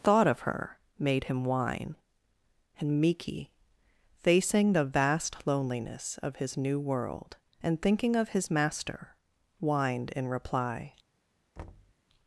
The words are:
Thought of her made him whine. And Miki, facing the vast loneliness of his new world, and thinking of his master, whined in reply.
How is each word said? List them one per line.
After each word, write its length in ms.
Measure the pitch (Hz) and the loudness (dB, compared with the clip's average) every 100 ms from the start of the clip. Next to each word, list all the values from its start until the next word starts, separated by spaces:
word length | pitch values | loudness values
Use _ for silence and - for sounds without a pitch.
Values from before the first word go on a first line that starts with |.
Thought 240 | - 214 180 | 6 6 6
of 140 | 120 | 2
her 380 | - - - - _ - | -2 -4 -8 -14 _ -2
made 280 | 143 131 | 0 0
him 200 | - 131 | 0 -2
whine. 520 | 127 127 123 - - 156 _ _ _ _ _ _ _ - | 0 0 -2 -4 -8 -12 _ _ _ _ _ _ _ -6
And 220 | 147 147 | -2 2
Miki, 500 | 165 170 - - 143 _ _ _ _ _ _ _ | 2 0 -6 -10 -12 _ _ _ _ _ _ _
facing 500 | 175 180 - 208 208 | 4 4 4 4 4
the 120 | 175 | 4
vast 640 | 139 139 139 160 - - - | 2 2 2 2 -2 -6 -2
loneliness 720 | 139 131 123 110 120 - - | 0 0 -4 -6 -8 -10 -6
of 140 | 151 131 | -8 -4
his 200 | 135 - | -6 -2
new 240 | 135 143 | -2 -2
world, 560 | 143 131 117 - - - _ _ | -2 -2 -2 -8 -12 -20 _ _
and 180 | 165 160 | -2 2
thinking 340 | 196 208 240 233 | 2 2 2 0
of 140 | 220 | 0
his 200 | 196 - | -2 0
master, 680 | 151 151 - - - - _ _ _ _ _ | 0 0 -2 -8 -10 -16 _ _ _ _ _
whined 520 | 151 147 135 123 123 | -2 0 0 -2 -4
in 160 | 139 127 | -6 -4
reply. 680 | 127 - 131 123 120 143 _ _ _ _ _ _ - - - _ _ _ _ | -4 -2 -2 -2 -6 -10 _ _ _ _ _ _ -16 -16 -18 _ _ _ _